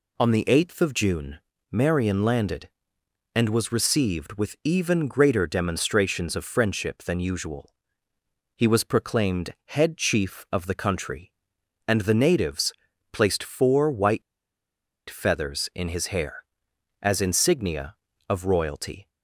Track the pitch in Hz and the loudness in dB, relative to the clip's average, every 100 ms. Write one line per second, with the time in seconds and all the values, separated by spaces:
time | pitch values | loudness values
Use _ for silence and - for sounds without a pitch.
0 | _ _ 120 110 - 131 175 - 165 120 | _ _ 4 4 4 4 2 -2 -2 2
1 | 101 85 69 73 _ _ _ 104 147 156 | 0 0 -4 -14 _ _ _ 0 2 2
2 | 107 98 107 120 98 76 - _ _ _ | 2 2 2 0 -2 -4 -10 _ _ _
3 | _ _ _ 113 113 113 - 117 - 156 | _ _ _ 0 2 0 0 -2 0 0
4 | 120 82 - 104 104 - 151 180 170 175 | 0 -2 -8 -6 -6 -4 -2 -2 0 0
5 | 143 - 143 113 85 95 87 82 - 107 | 0 4 4 4 0 0 -2 -2 0 2
6 | 98 - 85 85 - - 107 - 78 - | 2 -2 -4 -6 -4 0 0 -2 -6 -8
7 | - 87 90 90 82 71 - _ _ _ | -6 -4 -4 -4 -6 -10 -14 _ _ _
8 | _ _ _ _ _ _ 117 110 - 113 | _ _ _ _ _ _ 4 4 4 -2
9 | - 117 101 92 85 - _ 143 165 160 | 0 0 0 0 -4 -10 _ 0 0 0
10 | - 113 95 - - 98 90 92 107 92 | 0 0 0 -6 -6 -6 -4 -4 -2 -2
11 | - - 90 _ _ _ _ _ - 113 | -6 -12 -14 _ _ _ _ _ -2 0
12 | 101 110 143 170 80 - - _ _ _ | 2 4 4 2 0 -4 -6 _ _ _
13 | _ - 104 - - - 127 135 151 117 | _ 0 0 0 -8 0 2 4 0 0
14 | 101 110 _ _ _ _ _ _ _ _ | 0 0 _ _ _ _ _ _ _ _
15 | - - 101 82 71 71 - - 87 87 | -20 -2 0 0 -2 -6 -8 -6 -6 -4
16 | - 95 76 - _ _ _ _ _ _ | -4 -4 -6 -10 _ _ _ _ _ _
17 | 101 98 95 85 - 160 95 76 69 _ | -2 0 0 2 2 2 0 -4 -8 _
18 | _ _ - 101 92 90 78 73 - 95 | _ _ -4 -4 2 2 2 -6 -10 -12
19 | - _ | -18 _